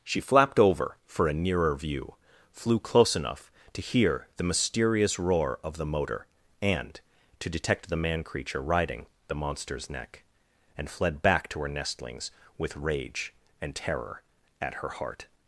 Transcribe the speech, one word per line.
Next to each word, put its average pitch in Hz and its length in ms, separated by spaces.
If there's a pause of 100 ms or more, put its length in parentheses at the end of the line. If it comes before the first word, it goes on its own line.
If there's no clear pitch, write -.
She - 160
flapped 135 400
over 90 460
for - 220
a 76 60
nearer 85 420
view, 71 400 (360)
flew 113 280
close - 360
enough 69 360 (220)
to - 80
hear 90 460 (100)
the 90 60
mysterious 107 760
roar 85 440
of 78 140
the 80 80
motor 73 420 (340)
and 95 380 (400)
to - 100
detect 82 400
the 87 60
man 82 280
creature 67 380
riding 76 460 (200)
the 76 80
monster's 71 540
neck, 65 340 (540)
and 76 120
fled 82 320
back 92 280
to 78 120
her 73 60
nestlings 67 640 (260)
with - 180
rage 71 580 (280)
and 73 160
terror - 480 (380)
at 69 140
her - 140
heart. - 400 (180)